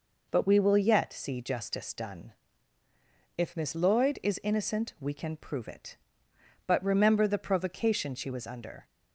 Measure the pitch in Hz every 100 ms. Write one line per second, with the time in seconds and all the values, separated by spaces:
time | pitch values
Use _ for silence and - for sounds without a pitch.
0 | _ _ _ 180 185 202 196 202 196 208
1 | - - - 127 123 123 - - - -
2 | 110 90 113 _ _ _ _ _ _ _
3 | _ _ _ - 170 - 156 165 180 226
4 | 269 269 208 185 214 214 - 214 226 _
5 | 139 147 156 160 - 143 113 - - -
6 | _ _ _ _ _ _ - 185 196 196
7 | 214 208 208 202 - 190 180 - 226 208
8 | 143 127 135 127 110 123 113 - - _
9 | _